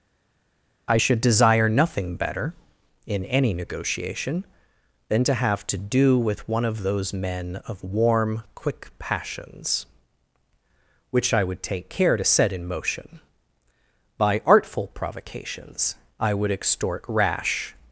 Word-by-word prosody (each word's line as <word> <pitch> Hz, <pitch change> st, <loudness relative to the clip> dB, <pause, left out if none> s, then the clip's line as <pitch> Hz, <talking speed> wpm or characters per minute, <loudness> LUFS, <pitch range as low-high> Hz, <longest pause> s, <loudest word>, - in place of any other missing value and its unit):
I 115 Hz, -, +5 dB
should 115 Hz, +1 st, +4 dB
desire 115 Hz, -2 st, +6 dB
nothing 110 Hz, -, +1 dB
better, -, -, -4 dB, 0.5 s
in 100 Hz, -2 st, -3 dB
any 130 Hz, -5 st, +2 dB
negotiation, 135 Hz, -, -4 dB, 0.6 s
than 110 Hz, +3 st, +3 dB
to 140 Hz, -, +3 dB
have 105 Hz, -4 st, 0 dB
to 100 Hz, -, -1 dB
do 130 Hz, +6 st, +4 dB
with 110 Hz, -3 st, -2 dB
one 115 Hz, +1 st, 0 dB
of 110 Hz, -3 st, -2 dB
those 95 Hz, 0 st, -2 dB
men 90 Hz, -1 st, -5 dB
of 100 Hz, -5 st, -9 dB
warm, 110 Hz, +2 st, +1 dB
quick -, -, -7 dB
passions; -, -, -3 dB, 1.2 s
which 125 Hz, 0 st, +2 dB
I 105 Hz, -4 st, +4 dB
would 95 Hz, 0 st, -7 dB
take 95 Hz, -2 st, -5 dB
care 185 Hz, -2 st, +3 dB
to -, -, -4 dB
set 130 Hz, -8 st, +6 dB
in 90 Hz, -2 st, -7 dB
motion. 90 Hz, -, -5 dB, 1.0 s
By -, -, +2 dB
artful -, -, +5 dB
provocations -, -, -5 dB, 0.2 s
I 105 Hz, -1 st, +1 dB
would 105 Hz, 0 st, 0 dB
extort 95 Hz, -, 0 dB
rash -, -, 0 dB
110 Hz, 125 wpm, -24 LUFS, 95-120 Hz, 1.2 s, desire